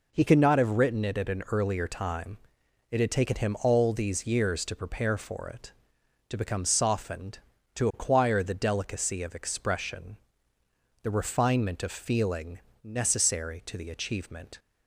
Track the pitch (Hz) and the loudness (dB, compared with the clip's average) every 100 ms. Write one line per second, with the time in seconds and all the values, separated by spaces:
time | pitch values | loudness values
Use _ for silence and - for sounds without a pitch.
0 | _ - 151 151 143 143 117 107 127 113 | _ 0 8 8 8 6 4 4 2 2
1 | 104 98 98 95 - 107 101 92 87 - | -2 -2 -2 -4 -2 0 0 0 -4 -4
2 | 92 82 85 104 - _ _ _ _ 117 | -4 -4 -8 -14 -18 _ _ _ _ 0
3 | 113 - 127 120 107 104 123 120 117 113 | 0 2 0 0 -2 0 4 4 4 2
4 | 104 90 - 120 104 85 - - 92 - | -2 -2 0 0 2 -2 -6 -8 -8 -2
5 | 113 107 - - - - - _ _ _ | -2 -2 -4 -10 -10 -14 -18 _ _ _
6 | _ _ _ 104 107 104 87 - 113 104 | _ _ _ -6 -2 -2 0 2 2 0
7 | - 87 92 - _ _ _ - 117 - | -4 -10 -10 -14 _ _ _ -2 -2 0
8 | - 131 123 104 90 92 107 104 95 - | 2 4 4 2 0 -2 0 0 -4 -6
9 | - 92 85 101 - - - 92 - 92 | -6 -4 -8 -8 -8 -6 -2 -4 -4 -10
10 | 90 107 _ _ _ _ _ _ _ _ | -14 -18 _ _ _ _ _ _ _ _
11 | 113 104 - - 123 127 101 87 95 - | -2 -2 0 2 4 4 0 -2 -6 -8
12 | - 117 104 85 82 87 _ _ 110 113 | -2 0 2 -2 -8 -14 _ _ -8 -2
13 | 117 113 - 82 82 82 - 90 82 82 | 0 2 0 0 -6 -10 -10 -10 -10 -10
14 | - 101 - 85 85 - _ _ | -4 -4 -6 -14 -16 -20 _ _